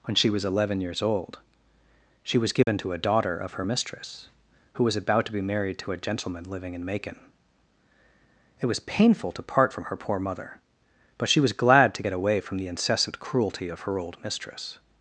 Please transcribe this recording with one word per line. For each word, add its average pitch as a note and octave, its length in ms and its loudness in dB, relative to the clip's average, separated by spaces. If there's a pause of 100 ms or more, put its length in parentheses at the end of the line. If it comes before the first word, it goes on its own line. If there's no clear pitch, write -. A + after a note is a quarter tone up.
When G#2+ 100 -2
she A2 160 4
was G2+ 120 0
eleven G2+ 380 0
years F2 220 -4
old G#2 360 -2 (840)
she - 160 0
was A2+ 140 0
given G#2+ 260 2
to F#2 120 -4
a F2 80 -4
daughter G2+ 360 2
of F#2 180 -8
her F#2 120 -6
mistress, - 640 -6 (460)
who B2+ 100 0
was G#2+ 140 2
about G#2+ 280 2
to - 60 -8
be G#2 100 -2
married G2 380 -2
to F#2+ 140 -6
a F2 40 -4
gentleman F2 460 -6
living F#2 300 -8
in F2 100 -8
Macon. G2 340 -6 (1400)
It C#3 60 0
was A2+ 140 0
painful G3+ 520 4
to - 100 -8
part - 300 2
from - 140 -8
her G2 100 -6
poor G2 240 -2
mother, F#2+ 400 -6 (580)
but A#2 120 -2
she D#3+ 100 6
was B2+ 140 4
glad B2 400 8
to G#2+ 100 -8
get G#2 120 -2
away G2 280 2
from - 160 -6
the F#2+ 100 -4
incessant - 520 -2
cruelty G2 500 -2
of E2 120 -8
her G2 180 -2
old F2 240 -6
mistress. - 560 -10 (220)